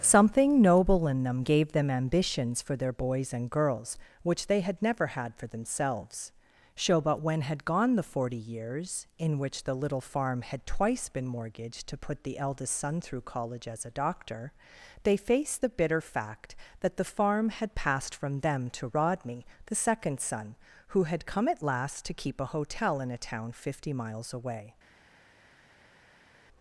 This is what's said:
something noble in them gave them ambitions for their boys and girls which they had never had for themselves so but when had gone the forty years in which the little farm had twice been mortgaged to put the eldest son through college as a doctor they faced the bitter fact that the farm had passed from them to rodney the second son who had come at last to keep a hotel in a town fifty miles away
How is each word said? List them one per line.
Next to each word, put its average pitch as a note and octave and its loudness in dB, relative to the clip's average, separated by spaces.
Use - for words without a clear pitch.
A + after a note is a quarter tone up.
something B3+ 8
noble F3+ 8
in C3 2
them B2+ 0
gave D3+ 4
them D3 2
ambitions B2+ 0
for C#3 -4
their B2+ -2
boys C3 -2
and A#2+ -4
girls C3+ 0
which E3+ 0
they G3+ 4
had F#3 -2
never G#3+ 0
had A#2+ -6
for - -12
themselves A2+ -6
so E3 4
but D3+ 0
when D#3+ 0
had C#3 -4
gone A3+ 2
the F#3 2
forty B2+ -2
years A#2 -8
in D#3 0
which C#3 -4
the C3+ -2
little C#3 -2
farm B2+ -2
had - -8
twice - 2
been B2+ -4
mortgaged A2+ -8
to C#3 -8
put - -8
the C3 -6
eldest C#3 -4
son D#3 -2
through B2 -8
college A#2+ -6
as A2+ -10
a A#2+ -12
doctor C#3 -6
they G3+ 6
faced - 0
the B3+ 2
bitter D#3+ 2
fact - -8
that - -2
the F#3+ -2
farm G#3 2
had G#3+ -4
passed - -2
from C#3 -4
them C3+ 0
to - -8
rodney D3+ -2
the A3 -6
second A3 0
son A2 -6
who F#3+ 4
had D#3+ -2
come A3 0
at F4 -2
last C3+ -2
to F3+ -6
keep - -6
a C3 -2
hotel D3+ -2
in B2+ -4
a A#2+ -8
town A#2 -8
fifty - -8
miles A2+ -8
away A#2 -10